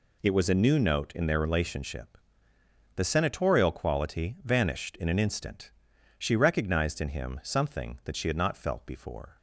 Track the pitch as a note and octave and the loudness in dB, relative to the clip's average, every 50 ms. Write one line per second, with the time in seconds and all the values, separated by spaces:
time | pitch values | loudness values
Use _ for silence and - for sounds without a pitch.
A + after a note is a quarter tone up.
0 | _ _ _ _ - G2+ F#2+ G2 F2 F#2+ F#2 F#2 G#2 B2+ D3+ D3+ A#2+ E2+ D2 D2 | _ _ _ _ 0 2 4 4 4 4 4 4 6 4 4 4 4 4 2 2
1 | D2 - - - E2+ D#2+ D#2 D#2 D#2 D#2 E2 E2+ E2+ - - C#2+ C2+ - - A#1+ | 0 -4 -4 -2 0 2 2 2 2 2 2 0 0 -2 -4 -8 -10 -8 -10 -12
2 | A1 _ - - _ _ _ _ _ _ _ _ _ _ _ _ _ _ _ - | -14 _ -20 -20 _ _ _ _ _ _ _ _ _ _ _ _ _ _ _ -2
3 | F#2 - - D#3 C#3 D3 - - F3+ F#3+ F#3 C3 F#2+ E2 - - - E2 C#2+ C#2+ | -2 2 2 2 2 2 -2 0 2 4 6 6 4 4 2 0 -2 0 0 0
4 | D2+ D2+ - D#2+ D#2+ E2 A#2+ - - A2+ B2 B2+ A2 E2 C2 - - - - - | -2 -2 -4 -6 -6 -6 -6 -10 -2 0 0 2 2 0 -2 -6 -10 -12 -10 -6
5 | F2 E2 E2+ G2+ A2 G2+ - - - - - - - - _ _ _ _ _ _ | -2 0 2 2 0 0 -2 -6 -10 -12 -14 -14 -20 -20 _ _ _ _ _ _
6 | _ _ _ _ - - A#2+ G#2+ C3+ E3 - F#3 A#2 F#2 F2+ D#2+ D#2 D2+ - - | _ _ _ _ -2 0 2 4 4 4 2 0 -2 0 0 0 0 0 -2 -4
7 | F2 C#2+ C#2+ C#2+ B1+ B1+ C2 - - - - C3+ C#3+ D3 - - A#1+ A#1 A#1+ - | -6 -4 -4 -6 -6 -6 -8 -10 -10 -4 -2 -2 -2 -2 -4 -8 -8 -8 -12 -12
8 | _ - D2+ - - E2+ D#2 D#2+ F2+ G2+ - - - D2+ A#1+ A1+ _ - - - | _ -10 -8 -4 -4 -2 -2 0 -2 -2 -4 -4 -6 -6 -6 -6 _ -14 -14 -12
9 | - - A#1+ A1 - - - _ | -12 -12 -12 -12 -16 -18 -20 _